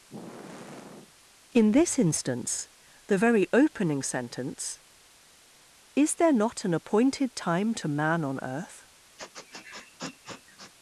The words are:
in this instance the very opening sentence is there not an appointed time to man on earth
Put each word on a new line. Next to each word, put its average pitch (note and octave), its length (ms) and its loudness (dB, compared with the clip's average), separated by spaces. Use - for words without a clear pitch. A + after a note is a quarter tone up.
in G#3+ 180 6
this D4 280 4
instance D3 680 -2
the G3+ 140 0
very A3 340 4
opening G3 480 2
sentence - 800 -8
is D4 200 2
there E4 180 4
not A3 320 0
an F3+ 80 0
appointed B3 640 0
time G3+ 400 -2
to - 120 -6
man D#3 380 0
on C3+ 160 -4
earth C#3 460 -10